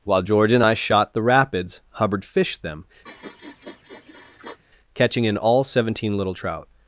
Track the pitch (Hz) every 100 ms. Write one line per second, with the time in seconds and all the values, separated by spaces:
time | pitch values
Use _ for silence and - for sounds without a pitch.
0 | 98 95 92 107 107 123 110 110 - 107
1 | 104 113 113 131 135 92 90 - _ -
2 | 107 101 - 190 180 - 82 78 - _
3 | - - - - - - - - - -
4 | - - - - - - _ _ _ -
5 | 123 127 113 101 113 123 131 127 113 107
6 | 110 101 95 90 92 82 76 _